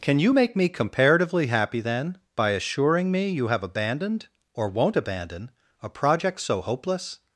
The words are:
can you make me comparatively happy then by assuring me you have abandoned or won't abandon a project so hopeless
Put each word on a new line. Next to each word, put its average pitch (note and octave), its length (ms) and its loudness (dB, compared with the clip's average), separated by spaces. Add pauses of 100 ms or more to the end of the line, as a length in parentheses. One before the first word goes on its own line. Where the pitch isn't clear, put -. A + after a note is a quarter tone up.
can C#3+ 160 2
you G3 160 4
make C4 240 2
me F3+ 140 2
comparatively E3 760 2
happy A#2 340 0
then B2 380 -4 (180)
by G#2+ 140 2
assuring D#3+ 600 0
me F#3+ 180 -2
you C3+ 200 -2
have A2 160 0
abandoned C#3 640 -4 (260)
or G#2+ 140 -2
won't B2+ 280 0
abandon F#2 560 -6 (300)
a G#2+ 80 -10
project E3 500 0
so G2+ 220 -2
hopeless D3+ 580 -6 (160)